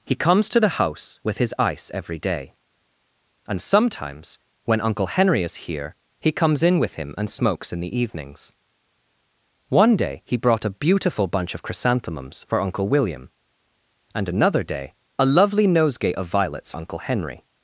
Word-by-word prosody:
He 130 - -1
comes 185 +10 +4
to 235 - +5
the 215 -6 +3
house 75 - -4
with - - -2
his - - +1
ice - - -1
every 80 -1 -6
day 80 -7 -4 0.9
and 95 - -3
sometimes 140 - 0 0.3
when 115 -1 +2
Uncle 110 -3 -1
Henry 185 - +3
is 85 - -6
here 75 -3 -6 0.2
he 155 - +2
comes 155 -2 +2
in 175 +1 +5
with - - -1
him 75 -3 -8
and 105 0 -3
smokes - - -1
in 85 - -5
the 90 +8 -4
evenings. 80 - -6 1.2
One 225 +4 +6
day - - -3
he 125 - -1
brought 115 -2 +2
a 100 -2 -3
beautiful 170 - +1
bunch 90 -1 -3
of - - -10
chrysanthemums 85 - -2
for - - 0
Uncle 100 0 -2
William, 95 - 0 0.8
and - - -3
another - - +3
day 70 -1 -7 0.2
a 135 - +4
lovely 200 +9 +5
nosegay 155 - +3
of 95 - -5
violets 100 +1 -1
Uncle 80 0 -8
Henry. - - -4
110 Hz, 165 wpm, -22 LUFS, -, 1.2 s, One